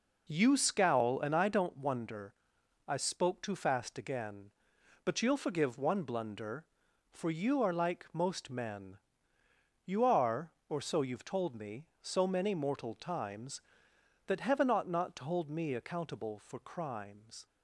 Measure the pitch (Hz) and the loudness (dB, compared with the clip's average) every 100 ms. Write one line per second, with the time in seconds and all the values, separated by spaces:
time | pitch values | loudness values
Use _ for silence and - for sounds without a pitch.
0 | _ _ - 156 240 277 - - 180 135 | _ _ -8 4 6 6 4 4 6 6
1 | 120 131 143 156 202 202 180 135 139 123 | 4 2 2 2 4 2 0 -2 -2 -2
2 | 113 110 101 _ _ _ _ _ - 143 | -4 -8 -10 _ _ _ _ _ -6 -2
3 | - - 180 208 - 190 156 127 - - | -2 2 0 0 -6 -2 2 0 -2 -10
4 | 113 131 107 101 101 _ _ _ _ _ | -6 -6 -6 -10 -18 _ _ _ _ _
5 | - - 233 277 285 170 139 117 143 202 | -4 0 0 0 0 0 0 2 0 0
6 | 127 117 110 101 110 127 - _ _ _ | -2 -4 -4 -6 -8 -8 -12 _ _ _
7 | _ - 170 160 214 285 208 170 170 180 | _ -6 -4 0 0 2 2 2 0 -2
8 | - 160 180 170 - 123 113 101 95 98 | -8 -2 -2 -2 -8 -6 -4 -6 -12 -18
9 | _ _ _ _ _ _ _ _ - 196 | _ _ _ _ _ _ _ _ -4 2
10 | 247 190 120 117 165 _ _ 147 - 170 | 4 6 4 2 -4 _ _ -4 0 0
11 | 131 120 - 190 175 117 104 110 160 _ | 0 -4 -4 -2 -2 -4 -10 -10 -14 _
12 | - 185 185 185 202 180 143 135 120 110 | -2 2 2 2 0 0 0 -2 -6 -8
13 | 170 170 104 104 131 - _ _ _ _ | -6 -4 -4 -6 -10 -12 _ _ _ _
14 | _ _ - 190 180 277 262 208 170 170 | _ _ -4 -2 2 4 4 4 2 -2
15 | 180 - 131 175 147 160 160 120 - 175 | -2 -6 -2 -2 -2 -4 -2 -4 -4 -6
16 | 165 117 110 104 - 123 - - 156 110 | -6 -6 -6 -8 -12 -14 -10 -8 -6 -6
17 | 101 104 110 - - _ | -10 -16 -18 -20 -20 _